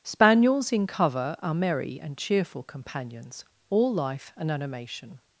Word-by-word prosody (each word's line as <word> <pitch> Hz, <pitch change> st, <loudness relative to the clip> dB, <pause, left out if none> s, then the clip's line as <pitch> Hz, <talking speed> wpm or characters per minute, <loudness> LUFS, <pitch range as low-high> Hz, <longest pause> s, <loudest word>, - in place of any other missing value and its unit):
Spaniels 240 Hz, +5 st, +6 dB
in 210 Hz, -4 st, +1 dB
cover 150 Hz, -6 st, -1 dB
are 170 Hz, -3 st, -2 dB
merry 165 Hz, -5 st, -2 dB
and 145 Hz, -3 st, -11 dB
cheerful 195 Hz, -8 st, -1 dB
companions, 125 Hz, -3 st, -12 dB, 0.2 s
all 235 Hz, +5 st, +3 dB
life 135 Hz, -7 st, -5 dB
and 160 Hz, -, -5 dB
animation. 135 Hz, -6 st, -8 dB
155 Hz, 135 wpm, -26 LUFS, 135-200 Hz, 0.2 s, Spaniels